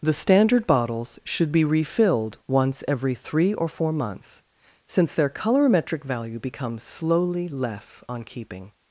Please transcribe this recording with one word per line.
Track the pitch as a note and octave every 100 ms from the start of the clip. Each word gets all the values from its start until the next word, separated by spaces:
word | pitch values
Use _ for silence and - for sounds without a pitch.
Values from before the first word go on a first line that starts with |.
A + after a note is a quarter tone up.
The | D3+
standard | D3+ - F#3+ G#3+ B3
bottles | - C3+ A#2 A#2 A#2+ -
should | - - D#3+
be | E3
refilled | D#3 D#3 D#3 - G#3+ B2 A2 - -
once | C3 C3 C3+ -
every | C3+ C3
three | B2 - D3+ F#3
or | G#3+ E3
four | - D#3+
months, | D#3+ A2+ F#2+ - - _ _ _ _ _
since | - E3+
their | - C#3+
colorimetric | - G#3+ C4+ C#4+ F#3 - D3+
value | C#3 B2 A2+ A2+
becomes | C3 - B2+ A#2
slowly | - - D#3+ E3 F3+ F3 F3
less | C#3 B2 G2+ - - -
on | A#2+
keeping. | A#2 B2+ A2 F#2+ G2 _ _